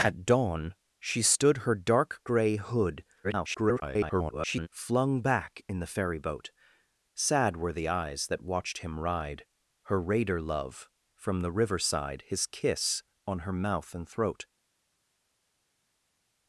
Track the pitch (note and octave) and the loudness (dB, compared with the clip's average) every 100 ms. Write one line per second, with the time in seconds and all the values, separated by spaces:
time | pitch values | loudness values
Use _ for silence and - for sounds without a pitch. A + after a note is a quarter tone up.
0 | A2 F2+ F#2 B2 A2+ D#2+ D#2+ - _ _ | 0 0 4 4 4 0 -4 -8 _ _
1 | - A#2+ A2 - C#3+ C#3+ A#2+ G#2+ F2 A#2 | -4 2 4 6 6 4 2 0 4 4
2 | D#3 - - A#2 A2 G#2+ G2+ A#2 F#2 D2+ | 4 -4 0 2 4 2 0 2 2 0
3 | - _ G2+ G#2 D#2+ - A2 - D2 C2+ | -16 _ -2 -2 -4 2 2 2 0 -2
4 | D#2+ F#2 D#2+ D2 - - E2 - - A#2+ | 2 2 0 -2 -4 -4 -4 -10 0 2
5 | C3+ C3 C3+ A#2+ - - - F#2+ E2 - | 2 0 2 0 -2 -16 -8 -6 -4 -2
6 | F#2 D#2+ D#2 D2 - _ _ _ _ _ | -2 -2 -4 -6 -10 _ _ _ _ _
7 | _ - - D3 A2+ E2 E2+ D#2+ D#2+ F2+ | _ -4 0 4 2 2 -2 -2 0 0
8 | D#2+ C#2+ - E2 F2+ F2+ - - F2 D#2 | -2 -6 -4 -4 -2 -4 -4 -8 -6 -4
9 | E2 E2+ D2+ D2 - _ _ _ - G2 | -2 -2 -4 -10 -14 _ _ _ -2 0
10 | F2 A2 G2+ F2 D#2 D2+ C#2 - - _ | 2 0 2 -2 -2 -2 -4 -10 -20 _
11 | _ _ - F#2 F2 F2+ A2+ F2+ - D#2+ | _ _ -2 0 0 2 2 2 0 -2
12 | C#2+ C2+ - F#2+ - - C#3 D#2+ - - | -4 -8 -6 -4 -4 -2 -2 0 -2 -4
13 | _ _ - F#2 E2+ F#2 G2+ F2 - F2+ | _ _ -6 -4 -4 -2 0 -2 -4 -10
14 | E2 - G#2+ - - _ _ _ _ _ | -8 -2 -2 -2 -12 _ _ _ _ _
15 | _ _ _ _ _ _ _ _ _ _ | _ _ _ _ _ _ _ _ _ _
16 | _ _ _ _ | _ _ _ _